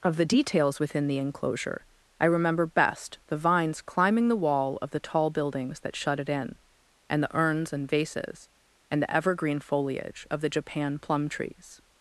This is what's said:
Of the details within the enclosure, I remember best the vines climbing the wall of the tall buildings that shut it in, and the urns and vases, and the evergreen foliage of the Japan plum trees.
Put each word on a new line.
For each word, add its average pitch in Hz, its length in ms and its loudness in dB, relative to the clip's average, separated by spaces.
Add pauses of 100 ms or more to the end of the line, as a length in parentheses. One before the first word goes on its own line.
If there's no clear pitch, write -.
Of 165 140 2
the 170 80 4
details 160 580 2
within 147 280 0
the 139 100 0
enclosure, - 680 -4 (340)
I 160 60 6
remember 170 400 2
best - 500 0 (100)
the 156 100 -4
vines 165 440 2
climbing 214 480 2
the 233 60 4
wall 143 480 2
of 147 80 -8
the 151 80 -4
tall 156 320 0
buildings 143 480 -4
that - 160 -8
shut 143 240 -2
it 139 100 -6
in, 143 280 -4 (520)
and 147 140 2
the - 120 -4
urns 160 380 2
and 143 160 -4
vases, - 600 -4 (420)
and 151 100 2
the - 100 0
evergreen 160 480 0
foliage 139 720 -4
of 151 120 -4
the 151 100 -2
Japan 147 480 -2
plum 147 300 0
trees. - 520 -10 (200)